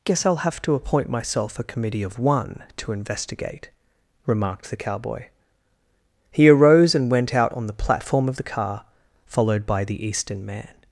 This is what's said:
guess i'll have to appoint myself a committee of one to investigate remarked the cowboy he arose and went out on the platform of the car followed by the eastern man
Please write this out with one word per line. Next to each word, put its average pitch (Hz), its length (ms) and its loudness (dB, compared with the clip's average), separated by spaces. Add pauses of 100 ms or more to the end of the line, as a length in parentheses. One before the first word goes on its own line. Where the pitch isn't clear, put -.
guess - 220 0
i'll 180 120 2
have 165 260 -4
to 156 100 0
appoint 139 360 0
myself 113 500 -4
a 123 40 -8
committee 110 380 -4
of 95 160 -8
one 127 460 -2 (140)
to - 140 -8
investigate - 760 -8 (560)
remarked 104 460 -2
the 117 60 -8
cowboy 113 500 -8 (1040)
he 151 180 8
arose 151 460 8
and 131 160 0
went 123 240 0
out 120 180 2
on 117 140 -8
the 104 80 -8
platform - 540 0
of 131 100 -6
the - 80 -8
car 101 420 -6 (400)
followed 107 400 0
by 101 180 -2
the 104 220 -6
eastern 101 400 -8
man 101 240 -12 (220)